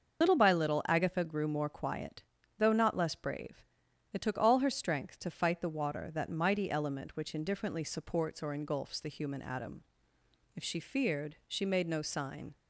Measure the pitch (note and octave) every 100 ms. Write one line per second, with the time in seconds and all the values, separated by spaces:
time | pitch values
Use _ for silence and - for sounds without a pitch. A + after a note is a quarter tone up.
0 | _ _ F4 E4+ G3+ F3 D3+ D3+ - E3
1 | F3+ - E3 D#3 D3+ D3+ D3 - C#3 -
2 | - - _ _ _ _ A3 A3 A3+ -
3 | E3 - C#3 - - - _ _ _ _
4 | _ G3 A3+ - A3 B3+ C4+ - - D3
5 | - - F3 - E3+ E3+ F3 D#3 D3 D3
6 | E2 D#3+ - D#3+ F3 G#3 G3 D3+ D3 C3+
7 | - - D#3 D#3 D#3+ G3 G3+ E3 D3+ -
8 | - E3+ D#3+ - D3+ C#3+ D3 C#3+ C3+ -
9 | D3+ - D3 C#3 A#2+ B2+ A#2 - _ _
10 | _ _ _ _ _ - - E3+ - C4+
11 | B3 D3 D3 - _ - G3 F#3 E3+ D#3+
12 | D#3 D3+ C#3 D3 D3 -